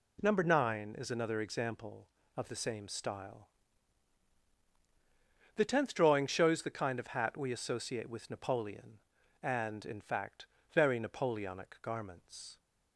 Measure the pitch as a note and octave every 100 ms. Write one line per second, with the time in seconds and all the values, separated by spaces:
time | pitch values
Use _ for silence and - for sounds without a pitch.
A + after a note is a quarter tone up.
0 | _ - G3+ G3+ E3+ D#3 A#2+ G#2+ G#2 A2
1 | C3 A#2+ A2+ A2 G#2+ - A#2 A2 G#2+ G#2
2 | G#2 _ _ - A#2+ A#2 C3+ G#2+ G2+ -
3 | - G2 G2 A2+ G#2 _ _ _ _ _
4 | _ _ _ _ _ _ _ _ _ _
5 | _ _ _ _ - - G#3+ C4 C#4 -
6 | D#3+ C#3+ C#3 - E3 D#3+ - - C#3+ B2+
7 | A#2 C3+ A2+ - C3+ A#2+ - A#2+ - A#2+
8 | A#2 A2+ - A2 - B2 G#2 G2+ A2+ A2
9 | _ _ _ _ D3+ B2 A2 G#2+ - G#2+
10 | - A2+ G2+ - - _ _ E3+ D3 A#2+
11 | A2 - C3 A2 G2 F#2 - - - A2+
12 | G2+ F2 _ - - - _ _ _